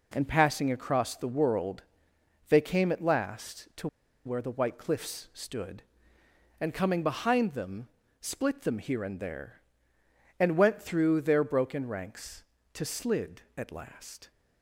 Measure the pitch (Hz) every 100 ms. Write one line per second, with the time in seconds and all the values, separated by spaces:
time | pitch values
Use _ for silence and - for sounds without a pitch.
0 | _ - 139 147 151 - 139 123 - 131
1 | 117 - 127 131 143 107 92 95 _ _
2 | _ _ _ _ - 151 151 180 185 156
3 | 165 143 98 110 - - - - 156 _
4 | _ _ 127 123 123 123 123 - - 147
5 | - - - - - 117 90 90 _ _
6 | _ _ _ _ _ _ 160 160 190 175
7 | 156 135 233 247 220 135 92 98 123 _
8 | _ _ - - 269 277 165 110 - 123
9 | 101 92 95 71 71 - _ _ _ _
10 | _ _ _ _ 180 165 208 208 - 170
11 | 160 160 147 151 143 135 127 147 123 101
12 | 92 - - - _ _ _ - 156 -
13 | 240 190 90 87 _ - 117 80 - -
14 | - - - _ _ _